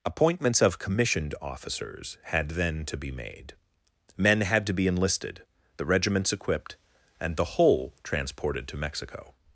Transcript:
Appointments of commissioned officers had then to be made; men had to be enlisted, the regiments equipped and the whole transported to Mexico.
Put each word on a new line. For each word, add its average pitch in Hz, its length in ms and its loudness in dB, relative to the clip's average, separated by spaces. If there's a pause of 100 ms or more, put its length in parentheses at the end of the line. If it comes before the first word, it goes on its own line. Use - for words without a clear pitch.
Appointments 156 600 2
of 95 160 4
commissioned 98 600 0
officers - 800 -10
had 78 280 -2
then 80 340 -2
to - 120 -6
be 67 140 -8
made; 62 420 -12 (640)
men 104 240 6
had 101 240 2
to 104 80 0
be 92 140 4
enlisted, 92 560 0 (340)
the 73 80 -4
regiments 95 480 2
equipped - 420 -4 (440)
and 82 180 -4
the 87 60 0
whole 87 580 4
transported 71 680 -4
to - 80 -12
Mexico. - 600 -8 (200)